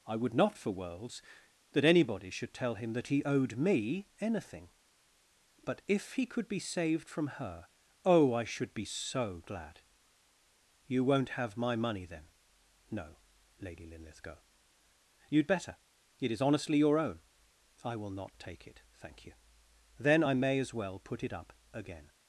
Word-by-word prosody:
I 110 - -5
would 125 +3 -2
not 210 0 +4
for 115 - -4
worlds 95 +5 -10 0.5
that 145 - +4
anybody 155 - +6
should 120 +5 -7
tell 125 -3 -3
him 115 -1 -6
that 120 0 -4
he 140 +1 +2
owed 135 -5 +1
me 185 - +1
anything; 205 - -4 0.9
but - - -6
if 200 0 0
he 265 - 0
could 235 0 -5
be 195 - -3
saved 160 -1 -1
from 155 -3 -4
her, 85 -10 -10 0.4
oh, 165 -9 +7
I 120 0 0
should 110 - -6
be - - -6
so 105 -10 -4
glad." - - -12 1.0
"You 130 0 +1
won't 135 -1 +2
have 120 -5 -4
my 120 0 -1
money, 115 -5 -3
then?" 85 -2 -16 0.6
"No, - - -10 0.4
Lady 85 -3 -13
Linlithgow." 80 -1 -17 0.9
"You'd 150 0 +4
better. 185 -3 0 0.4
It 130 -3 -1
is 115 - -4
honestly 145 +2 +3
your 150 0 +6
own." 105 - -2 0.6
"I 120 - -5
will 105 -2 -8
not 95 -1 -11
take - - -15
it, - - -22
thank 65 - -18
you." - - -19 0.6
"Then 155 +3 +6
I 135 - +3
may 135 +1 +3
as 125 - -4
well 95 -4 -6
put - - -10
it - - -5
up - - -12 0.2
again." 80 -6 -13
125 Hz, 165 wpm, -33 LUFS, 100-150 Hz, 1.0 s, oh